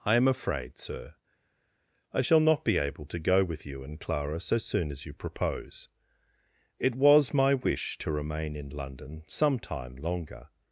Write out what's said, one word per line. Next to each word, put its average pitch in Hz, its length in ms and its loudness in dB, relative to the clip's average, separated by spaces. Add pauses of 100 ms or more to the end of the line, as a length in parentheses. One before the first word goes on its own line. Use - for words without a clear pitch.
"I 107 120 4
am 123 120 6
afraid, 73 520 -2
Sir, 65 340 -8 (1000)
I - 80 2
shall 160 200 4
not 156 240 2
be 95 140 2
able 71 280 -2
to 87 140 -6
go 92 240 4
with 85 220 -4
you 67 180 -8
and 76 160 -8
Clara 76 400 -2
so 113 180 0
soon 85 320 -2
as 69 160 -6
you 71 80 -10
propose. 69 720 -4 (920)
It 131 160 0
was 143 380 6
my 139 200 4
wish - 460 0
to 82 120 -2
remain 76 440 -2
in 71 140 -6
London 71 580 -8
some 147 320 0
time 64 360 -6
longer." 76 520 -4 (240)